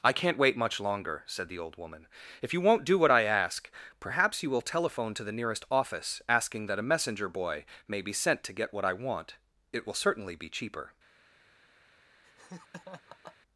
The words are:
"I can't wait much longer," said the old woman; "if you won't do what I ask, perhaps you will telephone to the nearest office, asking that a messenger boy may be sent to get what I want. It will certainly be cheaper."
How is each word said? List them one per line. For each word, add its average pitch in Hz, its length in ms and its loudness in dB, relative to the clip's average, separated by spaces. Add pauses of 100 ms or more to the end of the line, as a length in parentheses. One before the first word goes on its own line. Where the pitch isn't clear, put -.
"I 127 100 6
can't 175 240 0
wait 135 200 6
much 117 220 0
longer," 98 480 -4
said 90 200 -6
the 87 120 -8
old 82 180 -8
woman; 80 300 -14 (340)
"if 160 140 -4
you 175 60 2
won't 202 260 6
do 185 120 6
what 156 140 8
I 117 120 8
ask, 104 460 0 (300)
perhaps 180 420 0
you 151 80 -2
will 123 120 2
telephone 131 520 -2
to 110 100 -8
the 104 80 -6
nearest 113 380 -4
office, 127 580 -2
asking 113 400 0
that 98 100 0
a 104 40 -4
messenger 113 460 -2
boy 85 380 -4 (200)
may 104 140 -6
be 98 120 -8
sent 151 320 0
to 104 100 -12
get 107 180 -4
what 98 140 -2
I 92 80 2
want. 104 420 -6 (360)
It 117 140 -6
will 104 80 -8
certainly 101 420 0
be 80 120 -12
cheaper." - 460 -10 (2500)